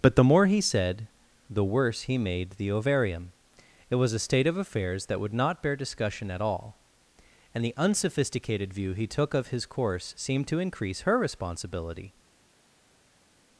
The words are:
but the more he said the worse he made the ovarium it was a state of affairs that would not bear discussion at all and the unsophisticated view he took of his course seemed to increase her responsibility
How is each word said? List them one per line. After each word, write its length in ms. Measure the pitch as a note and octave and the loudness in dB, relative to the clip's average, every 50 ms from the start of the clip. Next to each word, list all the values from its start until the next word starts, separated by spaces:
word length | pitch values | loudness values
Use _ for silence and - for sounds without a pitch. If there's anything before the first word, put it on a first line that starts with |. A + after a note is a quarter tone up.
but 140 | - C3 - | 6 8 8
the 80 | - B2+ | 8 8
more 240 | C3 D3+ F#3 G3+ | 8 8 8 8
he 140 | F#3+ G3+ G#3 | 6 4 2
said 460 | F#3 - - G#2 F#2 F2+ F#2 G#2+ A2 - _ _ _ _ _ _ _ - | 2 2 2 2 2 0 -2 -4 -8 -14 _ _ _ _ _ _ _ -6
the 140 | G2 G#2 G2+ | -2 0 0
worse 380 | F#2+ G#2 C3 C3+ A#2 A2 - - | 2 2 2 2 2 0 -4 -6
he 140 | - C3 | -4 -2
made 360 | B2+ A2+ F#2+ F2+ F2+ F#2 F#2 - | 0 0 0 0 -2 -4 -6 -6
the 140 | - G2+ G2+ | -4 -2 -2
ovarium 560 | G2+ G#2+ A2 C#3 C#3+ C#3 A#2+ G2 E2+ E2 F2 F2+ - _ _ _ _ - - - - - - - | 0 0 0 2 2 2 2 0 -2 -6 -10 -14 -16 _ _ _ _ -20 -20 -20 -20 -20 -4 -2
it 60 | B2 | 2
was 180 | B2 B2+ A#2+ A2 | 2 2 2 2
a 60 | A2 | -2
state 280 | - - - C3 C3 | 0 2 2 2 2
of 80 | D#3+ E3+ | 2 0
affairs 520 | F#3+ G3 - - A2 F#2+ F2+ F#2 F#2+ - | -2 -6 -4 -4 -2 -2 -2 -4 -4 -4
that 120 | - G#2 G2 | -4 -4 -4
would 140 | G2+ G#2 G#2+ | -4 -4 -2
not 280 | A#2 C3 D#3 F3+ - | 0 0 0 -2 -2
bear 140 | - D3 C#3+ | -4 -4 -4
discussion 560 | C#3 C3+ - - - A2+ G#2 - - A2 G2 | -4 -6 -10 -4 -4 -4 -4 -4 -6 -8 -8
at 80 | F#2 F2+ | -4 -2
all 380 | G#2+ A2 G2 F2+ G#2+ A2 - _ _ _ _ _ _ _ _ - - - - _ - _ - | -2 -2 -2 -2 -6 -14 -20 _ _ _ _ _ _ _ _ -20 -20 -20 -20 _ -20 _ -6
and 80 | A#2+ A#2 | -4 -4
the 100 | A#2 - | -2 -2
unsophisticated 1000 | C3 D#3 G3 G#3 - - E3+ - - C#3 - - B2 - - A2 G2 G2+ G2 F#2+ | 0 0 2 2 0 -2 -2 0 0 -2 -2 -2 -6 -4 -2 -2 -2 -2 -4 -4
view 200 | G2+ G2 F#2+ F#2 | -4 -4 -4 -2
he 120 | G2+ A2+ | -4 -4
took 280 | G#2+ - - D3+ D3 - | -4 0 -2 -2 0 0
of 140 | C#3 B2 | -2 -2
his 180 | - B2+ A#2+ - | -2 -6 -6 -6
course 480 | - - - B2+ G#2 F2+ F2+ - - - | -6 -4 -2 0 0 0 -2 -6 -10 -12
seemed 320 | - - - C3 C3+ C#3 | -10 -4 -2 -2 -2 -2
to 120 | - D#3 E3 | -2 -2 -2
increase 420 | F#3 F#3 - - A2+ F#2+ F#2 - | -2 -4 -4 -4 -4 -4 -4 -2
her 180 | - F#3 A3+ B3+ | 0 0 2 2
responsibility 960 | G#3+ C#3+ - - F#2+ F2 E2+ - - F2+ G2 F2+ E2 E2 E2 D#2+ F#2 F#2+ _ - _ _ _ _ _ _ _ _ _ _ _ _ _ _ _ _ _ _ _ _ _ _ _ _ _ _ _ | 0 -2 -4 -6 -6 -6 -6 -8 -8 -8 -8 -6 -6 -6 -8 -10 -12 -16 _ -20 _ _ _ _ _ _ _ _ _ _ _ _ _ _ _ _ _ _ _ _ _ _ _ _ _ _ _